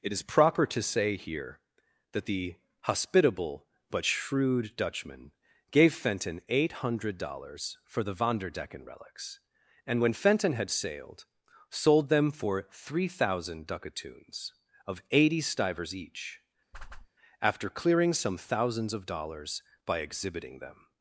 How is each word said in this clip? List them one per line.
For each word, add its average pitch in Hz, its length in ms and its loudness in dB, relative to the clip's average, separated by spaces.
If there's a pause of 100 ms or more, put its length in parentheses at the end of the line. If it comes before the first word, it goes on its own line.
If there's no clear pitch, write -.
It 101 100 -4
is 101 120 -4
proper 160 420 6
to - 160 -4
say 104 340 0
here 73 440 -8 (520)
that 104 140 -4
the 90 300 -4 (260)
hospitable 95 840 2 (260)
but 85 140 -2
shrewd 127 720 0
Dutchman 71 560 -6 (380)
gave 156 240 8
Fenton 95 560 -2
eight 143 340 0
hundred 110 340 -2
dollars 71 680 -8
for - 180 -4
the 98 100 -4
Vanderdecken 92 720 -2
relics, - 580 -16 (440)
and 120 160 0
when 117 120 4
Fenton 202 400 4
had 113 180 -2
sailed, 73 540 -8 (440)
sold 151 400 4
them 147 220 4
for 98 400 -2
three 175 380 -4
thousand 85 580 -2
ducatoons, - 840 -10 (340)
of 92 240 -8
eighty 156 300 6
stivers 90 540 -2
each, - 460 -12 (1000)
after 107 300 0
clearing 170 420 2
some 101 240 -2
thousands 113 560 -2
of 101 140 -6
dollars 78 560 -8 (240)
by 85 140 0
exhibiting 73 580 -8
them. 64 300 -18 (120)